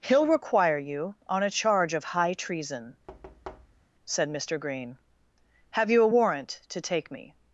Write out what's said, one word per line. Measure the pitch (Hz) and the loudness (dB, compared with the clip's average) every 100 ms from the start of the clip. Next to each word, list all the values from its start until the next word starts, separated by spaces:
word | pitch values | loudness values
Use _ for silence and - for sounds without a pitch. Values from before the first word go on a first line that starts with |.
"He'll | - 269 | 4 4
require | 311 311 - 220 175 147 | 4 2 2 4 4 2
you | 143 143 175 202 - | -4 -6 -6 -10 -4
on | 190 | -2
a | 202 | 0
charge | - 220 196 170 | 0 2 2 2
of | 160 | -2
high | - 180 175 | -2 0 0
treason," | 185 - 170 147 131 117 - - - - - - - - _ _ _ | -2 -6 -8 -6 -10 -12 -20 -20 -20 -20 -18 -20 -20 -20 _ _ _
said | - - 147 | -8 -4 -4
Mister | 147 - 160 | -4 -6 -6
Green. | 147 131 123 131 _ _ _ _ _ _ _ | -6 -8 -12 -18 _ _ _ _ _ _ _
"Have | - 220 | -2 2
you | 233 | 4
a | 220 | 6
warrant | 240 220 143 127 - _ | 4 2 0 -8 -16 _
to | 180 | -10
take | - 170 - | -4 -4 -4
me?" | 127 - _ _ | -16 -18 _ _